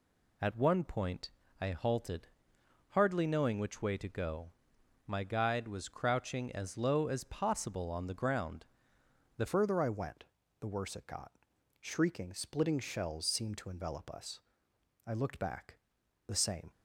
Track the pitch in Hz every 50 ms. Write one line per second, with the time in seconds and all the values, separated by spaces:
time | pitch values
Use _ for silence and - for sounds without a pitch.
0 | _ _ _ _ _ _ _ _ 101 104 107 113 127 156 185 185 156 - - 113
1 | 98 90 90 - - - - _ _ _ _ - 95 95 90 - - 117 117 117
2 | - - 87 82 - - _ _ _ _ _ _ _ _ _ _ _ _ - 190
3 | 202 196 180 175 165 156 156 151 147 123 107 101 104 101 - - - 104 98 92
4 | - 92 - - 90 80 78 82 85 82 _ _ _ _ _ _ _ _ _ _
5 | _ - 101 98 98 95 113 113 113 117 117 120 117 113 101 92 - - - -
6 | - 123 123 127 - - - 127 123 120 - 98 98 95 - 113 117 131 143 151
7 | 156 127 131 127 - - - - 196 220 214 - - 117 98 92 87 85 85 87
8 | 90 90 92 - 123 127 139 120 87 80 80 80 - _ _ _ _ _ _ _
9 | _ _ _ _ _ _ _ - 113 - - 190 208 196 196 180 156 123 104 104
10 | 95 73 - _ - _ _ _ _ _ _ _ - 110 98 98 98 - - -
11 | - - - 85 - - _ _ _ _ _ _ _ _ _ _ - - - -
12 | 160 175 - - 92 90 92 - - - - 143 156 160 156 135 - - - 107
13 | 95 82 78 78 - - - - 113 107 104 - - 95 92 90 92 82 76 76
14 | - - - - - - - - _ _ _ _ _ _ _ _ _ _ _ _
15 | _ 117 113 110 135 135 - - 107 82 64 - - - - _ _ _ _ _
16 | _ _ _ _ _ - 104 - - 110 95 82 80 92 _ _